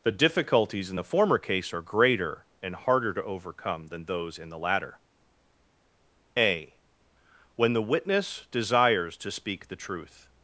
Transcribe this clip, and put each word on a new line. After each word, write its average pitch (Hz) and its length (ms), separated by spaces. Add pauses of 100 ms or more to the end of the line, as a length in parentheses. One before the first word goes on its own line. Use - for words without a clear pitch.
The 113 80
difficulties 110 760
in 92 80
the 87 80
former 175 340
case 95 360
are 87 80
greater 104 640 (160)
and 92 120
harder 120 400
to 92 100
overcome 87 640
than 85 180
those 85 340
in 82 80
the 82 100
latter. 87 420 (1400)
A. 92 380 (840)
When 117 160
the 113 80
witness 185 680
desires 113 680
to - 120
speak - 380
the 92 80
truth. - 540 (140)